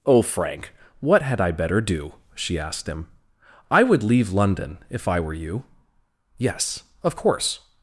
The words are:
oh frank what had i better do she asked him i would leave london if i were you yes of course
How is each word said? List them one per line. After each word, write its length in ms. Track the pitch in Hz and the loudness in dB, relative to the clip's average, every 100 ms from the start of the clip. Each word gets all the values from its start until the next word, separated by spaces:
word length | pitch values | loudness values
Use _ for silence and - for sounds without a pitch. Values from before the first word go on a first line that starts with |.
oh 160 | - 123 | 6 4
frank 520 | - - 80 73 - - - _ | 4 -2 -4 -6 -16 -20 -20 _
what 220 | 139 196 | 2 2
had 180 | 135 117 | 2 0
i 120 | 90 | 0
better 300 | 80 82 98 | 0 0 0
do 340 | 107 80 73 - _ | 0 -4 -6 -16 _
she 220 | - - 85 | -12 -6 -4
asked 280 | 78 - - | -6 -8 -8
him 200 | 78 82 - _ _ _ - _ | -10 -12 -18 _ _ _ -20 _
i 140 | 170 | 4
would 200 | 254 165 | 4 4
leave 280 | 107 123 104 | 4 2 2
london 480 | 95 101 95 - - - | 2 2 2 -4 -12 -10
if 180 | 117 - | -6 -2
i 120 | 87 | -2
were 140 | 78 | -2
you 300 | 80 80 107 - _ _ _ _ _ _ - | -8 -8 -8 -10 _ _ _ _ _ _ -4
yes 460 | 120 - - - _ _ | -4 -2 -6 -8 _ _
of 120 | 175 | -4
course 480 | - 208 - - - _ _ | 0 0 0 -4 -8 _ _